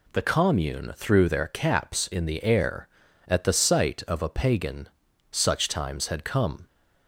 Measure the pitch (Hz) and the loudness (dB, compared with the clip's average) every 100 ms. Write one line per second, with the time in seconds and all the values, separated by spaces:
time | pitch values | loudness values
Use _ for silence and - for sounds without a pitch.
0 | _ - - 151 185 123 76 67 58 - | _ -4 0 2 4 2 0 -4 -10 -10
1 | - 101 87 71 73 - 160 98 - - | 4 6 6 2 -4 -2 0 0 -2 -8
2 | - 92 80 78 110 113 69 50 - _ | -4 -4 -2 -2 2 2 2 -4 -16 _
3 | _ _ - 90 - - - 170 78 - | _ _ -2 0 2 2 2 2 2 -2
4 | - 85 82 - 131 113 78 69 71 _ | -6 -4 -2 0 0 0 -2 -8 -14 _
5 | _ _ _ - - 73 - - 69 71 | _ _ _ -2 -2 0 -2 -4 -6 -6
6 | - 78 - 135 101 67 - _ _ _ | -6 -6 -4 -2 -2 -4 -18 _ _ _